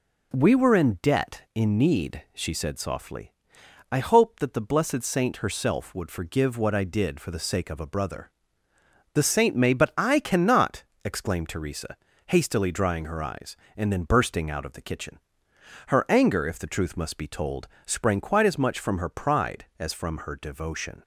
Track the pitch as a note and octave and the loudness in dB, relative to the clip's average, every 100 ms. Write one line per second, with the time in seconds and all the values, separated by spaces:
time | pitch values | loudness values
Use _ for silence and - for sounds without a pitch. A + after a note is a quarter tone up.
0 | _ _ _ C3 D#3+ C4 B3+ G#3 C3+ F#2+ | _ _ _ 4 6 6 6 6 4 2
1 | C#3+ B2+ - - _ A2 A2 G#2 D3+ B2 | 0 0 -2 -12 _ 0 2 4 4 2
2 | C#2+ - _ - - D#2+ D#2 C#2 - C2 | -2 -10 _ -8 -6 -4 -6 -6 -8 -8
3 | - A#1+ - _ _ - - - _ C3 | -8 -14 -14 _ _ -20 -20 -20 _ -4
4 | - A#3 A3+ - C#3 A#2+ G#2+ D3 D#3+ C3+ | 6 6 6 0 -4 -4 0 0 0 -4
5 | - C3+ B2+ - G2 - B2 C#2 - - | -2 0 -2 -2 -4 -2 -2 -2 -6 -10
6 | D#2+ - E2+ C3 C3 A#2+ G#2+ G2+ F#2+ G#2+ | -8 -8 -4 0 0 2 0 2 0 0
7 | F2+ C#2+ - F2 - G2 - D#2 D2 G2 | -2 -4 -10 -6 -2 -2 -4 -8 -6 -4
8 | F#2+ D#2+ - _ _ _ _ _ _ _ | -4 -6 -16 _ _ _ _ _ _ _
9 | _ D3 - - A3 A#2+ B2 B2+ B2 - | _ 0 2 2 2 4 2 4 0 0
10 | G#3 D4 - F3+ F#3 B3 A2+ - _ _ | 0 0 2 2 4 4 2 -4 _ _
11 | - - - F2 D#2+ E2 D2+ D2 - - | -8 -6 -2 -2 -4 -8 -8 -10 -14 -16
12 | _ _ - F3+ - A#2 F#2+ E2+ F#2+ E2 | _ _ 0 2 2 0 0 0 0 -2
13 | D#2 E2 C#2+ - - - _ - G#2+ F#2+ | -6 -6 -8 -10 -16 -20 _ -4 0 0
14 | E2 A#2 - F2+ D#2 D2 C#2 - - - | 4 4 4 -2 -4 -6 -8 -14 -10 -10
15 | - - _ _ _ _ - - - C3 | -10 -16 _ _ _ _ -20 -20 2 2
16 | - A#3 B3 F#2+ D2+ - D#2+ - F2+ - | 4 4 6 2 -2 -6 -6 -2 -2 -2
17 | D#2+ - D2+ - D2 C#2 - _ - - | -6 -6 -10 -6 -4 -6 -10 _ -8 -2
18 | A#2 G2+ - G#3 G#3+ - B2+ - - F#2 | 0 0 0 2 2 2 -2 -2 -4 -2
19 | F2 - - D3 C#2 - - _ D#2+ - | -4 -4 -2 0 -2 -8 -18 _ -8 -6
20 | E2+ D#2 - C#2+ D#2 C#2 D#2+ D#2+ - G1+ | -6 -6 -8 -10 -12 -8 -8 -6 -10 -12